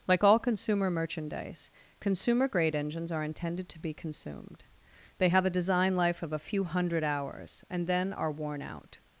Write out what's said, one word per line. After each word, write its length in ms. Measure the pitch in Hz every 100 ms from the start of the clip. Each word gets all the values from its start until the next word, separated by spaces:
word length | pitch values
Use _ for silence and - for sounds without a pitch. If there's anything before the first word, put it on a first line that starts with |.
| -
Like 160 | 185
all 160 | 202 226
consumer 500 | - 214 - 202 190
merchandise, 800 | 170 165 - 151 - - 165 - - - _
consumer 480 | 208 196 - 240 262
grade 280 | 180 160
engines 360 | 151 151 160 165
are 120 | 160
intended 460 | 151 156 170 175 180
to 100 | 160
be 140 | 160
consumed. 680 | 151 160 151 147 147 - - - - - - - _
They 100 | 180
have 160 | 185
a 60 | 185
design 440 | 180 180 180 185
life 280 | 180 175 170
of 100 | 156
a 60 | 151
few 240 | - 196
hundred 400 | 180 175 175 165
hours 600 | 151 143 139 - 87 - -
and 160 | 180
then 260 | 170 180 190
are 180 | - 160
worn 300 | 151 151 147
out. 360 | 139 - - - _ _